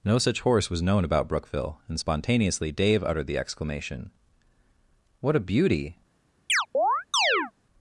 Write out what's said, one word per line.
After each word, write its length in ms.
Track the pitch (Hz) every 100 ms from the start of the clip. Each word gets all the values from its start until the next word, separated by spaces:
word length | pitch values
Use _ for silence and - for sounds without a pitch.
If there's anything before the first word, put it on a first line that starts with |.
No 140 | 98 120
such 240 | - 117
horse 280 | 127 113 -
was 120 | 85
known 240 | 90 101
about 220 | 80 76 -
Brookville, 520 | 78 - 73 62 - -
and 120 | 78
spontaneously 760 | - 78 - 120 98 - 80
Dave 320 | 73 101 107
uttered 240 | 90 80 69
the 100 | 71
exclamation: 760 | - - 78 73 - 71 95 _ _ _ _ _ _ _ _ _ _ _
"What 160 | 127 156
a 60 |
beauty!" 560 | 92 107 185 82 71 - _ _ _ _ - - - 554 762 1077 - 1077 719 440 - _ _ _